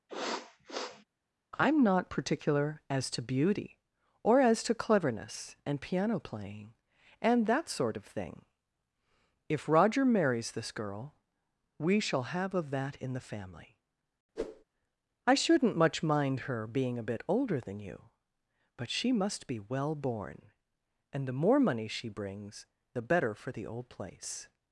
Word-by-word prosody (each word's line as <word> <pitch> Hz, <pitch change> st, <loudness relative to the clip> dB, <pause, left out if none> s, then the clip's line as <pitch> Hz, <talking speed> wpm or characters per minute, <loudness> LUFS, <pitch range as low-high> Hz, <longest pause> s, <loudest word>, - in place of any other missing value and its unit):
I'm 285 Hz, -1 st, +6 dB
not 185 Hz, -4 st, +3 dB
particular 150 Hz, -1 st, -1 dB
as 135 Hz, -2 st, -1 dB
to -, -, -3 dB
beauty, 135 Hz, -, 0 dB, 0.4 s
or 235 Hz, +6 st, +7 dB
as 225 Hz, -4 st, +5 dB
to 235 Hz, -, +2 dB
cleverness, 160 Hz, -, 0 dB
and 145 Hz, 0 st, -3 dB
piano 195 Hz, -, -1 dB
playing, 105 Hz, -, -12 dB, 0.5 s
and 230 Hz, 0 st, +4 dB
that 240 Hz, +9 st, +2 dB
sort -, -, -2 dB
of -, -, -10 dB
thing; -, -, -10 dB, 1.0 s
if 150 Hz, -3 st, -3 dB
Roger 200 Hz, -, +6 dB
marries 145 Hz, -, +3 dB
this 115 Hz, -1 st, -7 dB
girl, 110 Hz, +6 st, -9 dB, 0.6 s
we 190 Hz, +7 st, +3 dB
shall 135 Hz, -, -2 dB
have 190 Hz, +2 st, -2 dB
of 160 Hz, -6 st, -2 dB
that 135 Hz, 0 st, -4 dB
in 130 Hz, 0 st, -8 dB
the 130 Hz, -1 st, -8 dB
family. 95 Hz, -6 st, -14 dB, 1.5 s
I 250 Hz, -, +8 dB
shouldn't 270 Hz, -, +5 dB
much 165 Hz, 0 st, +3 dB
mind 145 Hz, -5 st, +1 dB
her 115 Hz, -5 st, -4 dB
being 125 Hz, 0 st, -2 dB
a 115 Hz, -, -7 dB
bit 115 Hz, -, -4 dB
older 225 Hz, -, +1 dB
than 100 Hz, -2 st, -11 dB
you, 95 Hz, -4 st, -15 dB, 0.7 s
but 120 Hz, -2 st, -6 dB
she 245 Hz, -, +1 dB
must 205 Hz, -4 st, -1 dB
be 130 Hz, -4 st, -5 dB
well 135 Hz, +9 st, -3 dB
born, 125 Hz, -8 st, -7 dB, 0.6 s
and 135 Hz, -1 st, -5 dB
the 130 Hz, +1 st, -4 dB
more 230 Hz, -, +6 dB
money 115 Hz, -, +2 dB
she 115 Hz, +2 st, -6 dB
brings 100 Hz, 0 st, -11 dB, 0.3 s
the 125 Hz, -, -4 dB
better 145 Hz, -2 st, +2 dB
for 120 Hz, +5 st, -11 dB
the 115 Hz, -6 st, -9 dB
old 120 Hz, +3 st, -10 dB
place." -, -, -10 dB
140 Hz, 145 wpm, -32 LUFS, 115-195 Hz, 1.5 s, I